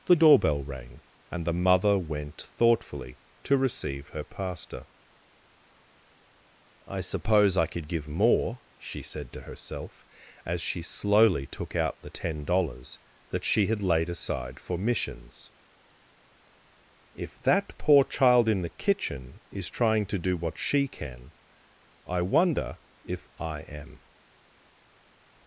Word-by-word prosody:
The 180 - +7
doorbell 140 - +6
rang, 65 -3 -10 0.3
and 85 -2 -5
the 85 - +1
mother 95 +3 +4
went 75 -4 -6
thoughtfully 110 - 0 0.2
to 140 - +3
receive 75 - 0
her 75 - -5
pastor. 95 -4 -6 2.0
"I - - -4
suppose 105 -3 +3
I 85 - +4
could 85 -1 -6
give 75 -1 -4
more," 110 +8 +2 0.2
she - - -7
said - - -5
to - - -8
herself, - - -7 0.4
as 85 0 -2
she 85 - -2
slowly 100 -3 +4
took - - -7
out 80 -3 -1
the - - -10
ten 75 -3 -4
dollars 90 -1 -1 0.3
that - - -3
she 105 - +3
had 110 0 -1
laid 85 -3 +2
aside 65 -7 -2
for 90 - -4
missions. 95 - -3 1.6
"If - - -9
that - - +2
poor 145 -2 +7
child 125 -4 +4
in 100 -4 +2
the 85 - -6
kitchen 70 - -2
is - - -4
trying 110 -3 +2
to 100 -1 -3
do 90 0 0
what 85 -1 -5
she 140 -1 +2
can, 65 - -10 0.7
I 90 0 -1
wonder 155 - +2 0.2
if 90 0 -7
I 80 -3 -5
am. 75 -1 -13
90 Hz, 130 wpm, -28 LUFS, 75-110 Hz, 2.0 s, The